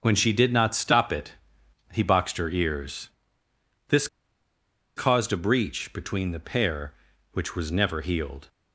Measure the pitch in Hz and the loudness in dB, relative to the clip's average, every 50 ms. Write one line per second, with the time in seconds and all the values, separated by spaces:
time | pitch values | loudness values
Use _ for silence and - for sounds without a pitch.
0 | - 113 107 101 - 117 104 107 123 123 120 120 113 107 - - - - 120 120 | 4 4 2 4 2 2 4 4 4 4 4 2 2 2 0 -4 0 4 4 4
1 | 113 - 82 73 - - - _ _ _ _ _ _ _ _ _ _ _ - 113 | 4 2 -4 -6 -6 -10 -20 _ _ _ _ _ _ _ _ _ _ _ -2 -2
2 | 101 92 95 92 85 - - - 85 80 87 90 85 80 76 71 71 71 - - | 2 4 4 4 4 0 -4 -4 -4 -2 0 0 0 0 -2 -4 -8 -10 -12 -14
3 | - - _ _ _ _ _ _ _ _ _ _ _ _ _ _ _ _ 147 143 | -14 -18 _ _ _ _ _ _ _ _ _ _ _ _ _ _ _ _ 0 2
4 | - - _ _ _ _ _ _ _ _ _ _ _ _ _ _ _ _ _ - | 2 -2 _ _ _ _ _ _ _ _ _ _ _ _ _ _ _ _ _ -2
5 | - 135 123 123 107 - 104 87 85 101 127 131 107 - - - - - _ 95 | 2 2 2 2 2 0 -2 -2 2 0 2 2 0 -2 -6 -10 -12 -10 _ -12
6 | 82 - - 95 95 90 85 80 - - - 123 113 87 78 73 73 73 _ _ | -8 -4 -4 -2 -2 -2 -4 -6 -10 -4 0 0 0 0 0 -4 -8 -12 _ _
7 | _ _ _ _ _ _ _ 92 80 - - 90 80 76 82 95 104 - 80 78 | _ _ _ _ _ _ _ -6 -6 -4 -6 -6 -4 -2 0 0 0 0 -2 -6
8 | 76 90 90 82 76 67 69 69 - - _ _ _ _ | -4 -2 -2 -2 -4 -6 -10 -14 -16 -20 _ _ _ _